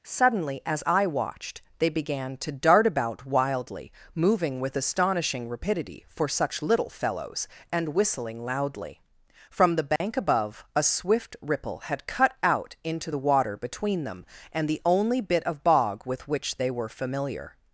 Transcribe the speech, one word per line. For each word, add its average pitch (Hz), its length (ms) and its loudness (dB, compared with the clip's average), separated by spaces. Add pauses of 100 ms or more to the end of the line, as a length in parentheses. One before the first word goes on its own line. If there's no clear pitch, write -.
Suddenly, 190 600 2
as 151 200 -2
I 190 220 4
watched, - 540 -4 (180)
they 165 100 2
began 139 480 -4
to - 140 -6
dart 165 360 6
about 123 380 -2
wildly, 131 680 0 (240)
moving 165 460 2
with 135 160 -2
astonishing 156 720 0
rapidity 131 580 -4
for 147 220 -2
such - 340 -2
little 214 260 0
fellows, - 580 -4 (240)
and 160 240 -4
whistling 117 500 -2
loudly. 127 560 -4 (480)
From 175 260 4
the 160 80 2
bank 156 340 -2
above, 120 480 0 (100)
a 151 80 4
swift - 580 0
ripple 135 440 -4
had - 220 -6
cut - 360 2
out 143 420 0
into 160 260 -4
the 147 100 -4
water 131 360 2
between 180 480 -4
them 92 220 -8 (260)
and 156 180 -2
the 156 160 -2
only 214 360 2
bit 180 240 0
of 151 180 -4
bog 120 420 4
with 127 220 -6
which 143 300 -4
they 131 140 0
were 120 180 -4
familiar. 127 680 -4 (180)